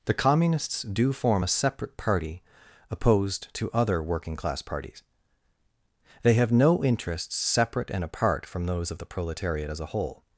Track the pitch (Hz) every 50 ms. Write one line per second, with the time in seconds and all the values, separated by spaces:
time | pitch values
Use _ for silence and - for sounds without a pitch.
0 | _ - 110 - - 135 143 160 170 170 165 151 - - - - - 101 98 107
1 | 120 135 135 - - 123 107 95 90 90 - - - 135 - - 107 - _ -
2 | - 113 101 90 82 78 80 92 _ _ _ - - - - - _ _ 101 -
3 | - 120 110 101 98 98 95 - - - _ - 107 - - 117 120 110 92 82
4 | 78 80 87 82 - 85 80 73 - 82 67 - - - 78 71 - - - -
5 | _ _ _ _ _ _ _ _ _ _ _ _ _ _ _ _ _ _ _ _
6 | _ _ - - - 120 113 117 123 113 120 117 131 160 175 - - 131 120 -
7 | - - 85 82 - - - - - - - 120 117 - - 123 117 - - 95
8 | 87 82 - - 117 107 78 - - - - 90 87 87 87 87 85 - 82 -
9 | 85 _ - 95 87 82 80 - 101 90 80 76 76 73 78 80 80 - - 107
10 | 87 69 - - _ _ _